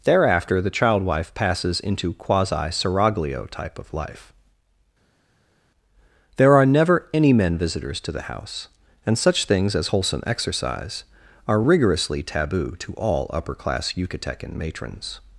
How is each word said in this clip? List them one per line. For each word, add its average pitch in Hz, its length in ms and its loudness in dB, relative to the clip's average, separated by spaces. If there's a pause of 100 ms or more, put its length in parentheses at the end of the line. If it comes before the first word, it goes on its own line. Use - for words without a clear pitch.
Thereafter 117 580 4
the 98 80 -2
child 107 340 2
wife 85 300 -2
passes 92 460 -2
into 95 340 -4
quasi 92 580 -2
seraglio 90 800 -2
type - 280 -12
of - 160 -14
life. - 400 -10 (2000)
There 135 180 8
are 135 120 8
never 160 460 4
any 151 200 6
men 92 240 4
visitors 80 460 -4
to 82 100 -6
the - 100 -6
house, - 460 -12 (380)
and 113 120 2
such - 260 2
things 101 320 0
as - 120 -2
wholesome - 400 -2
exercise - 800 -6 (440)
are 107 140 2
rigorously 113 600 2
taboo 76 560 -4
to - 160 -12
all 87 400 -2
upper 71 220 -6
class - 380 -6
Yucatecan - 600 -8
matrons. - 640 -10 (180)